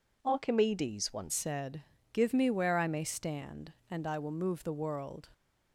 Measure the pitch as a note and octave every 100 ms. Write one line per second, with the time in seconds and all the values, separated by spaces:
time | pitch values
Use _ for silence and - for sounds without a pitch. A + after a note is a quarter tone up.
0 | _ _ C4+ C4+ - A3+ A3 G3 C3+ G#2
1 | - G#2+ F2+ - D#3+ C#3+ C#3 D3 - _
2 | _ - A#3 B3+ C4 G3 F3+ F3 E3 D#3
3 | D#3+ - E3 D3 C3+ D3 D#3 - _ E3+
4 | D#3 D#3 D3 D#3+ F#3 E3+ E3+ D3 D#3 C#3+
5 | C#3 - - _ _ _ _